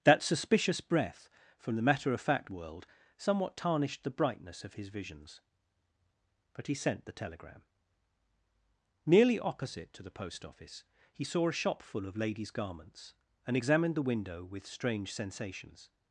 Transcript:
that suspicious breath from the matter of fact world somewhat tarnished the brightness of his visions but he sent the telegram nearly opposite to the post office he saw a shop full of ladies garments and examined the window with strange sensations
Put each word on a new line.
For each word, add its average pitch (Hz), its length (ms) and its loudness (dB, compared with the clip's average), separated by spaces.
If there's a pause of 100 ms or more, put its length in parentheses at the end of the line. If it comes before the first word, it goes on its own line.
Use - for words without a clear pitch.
that 131 200 8
suspicious - 580 2
breath - 480 -2 (300)
from 117 160 -2
the 110 80 0
matter 139 280 4
of 117 80 0
fact - 320 0
world 85 360 -10 (320)
somewhat 202 400 -2
tarnished 151 460 0
the 147 60 -2
brightness 113 540 -2
of - 120 -14
his 101 120 -10
visions 95 540 -12 (1120)
but - 140 -8
he 147 60 -2
sent 117 300 -2
the - 80 -12
telegram 85 520 -12 (1400)
nearly 214 320 8
opposite - 560 -6
to 95 100 -16
the 92 80 -12
post - 340 -10
office - 380 -18 (280)
he - 140 -6
saw 170 240 2
a - 80 -4
shop - 240 -2
full 98 240 -6
of 95 100 -8
ladies 110 360 -4
garments 92 600 -10 (320)
and 123 120 0
examined 151 400 2
the 151 80 0
window 95 420 -2
with 98 220 -12
strange 107 440 -4
sensations 98 760 -10 (220)